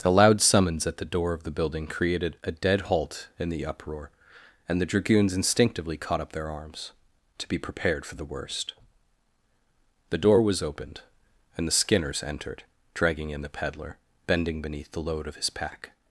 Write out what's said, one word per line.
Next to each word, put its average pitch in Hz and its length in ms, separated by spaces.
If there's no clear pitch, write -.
The 90 100
loud 104 300
summons 87 460
at 82 100
the - 80
door 85 260
of 82 120
the 82 80
building 78 340
created 85 580
a - 80
dead 95 300
halt 82 460
in 85 120
the 76 160
uproar, 76 440
and 90 140
the 90 40
dragoons 101 480
instinctively 92 640
caught 80 240
up 78 120
their 78 180
arms, 78 420
to - 100
be 87 120
prepared - 440
for - 120
the 76 100
worst. - 480
The 90 80
door 104 240
was 101 220
opened, - 380
and 82 120
the 78 40
Skinners 78 520
entered, 69 400
dragging 78 340
in 73 140
the 73 60
peddler, 78 480
bending 82 340
beneath 76 320
the 85 100
load 78 260
of 73 80
his - 160
pack. - 400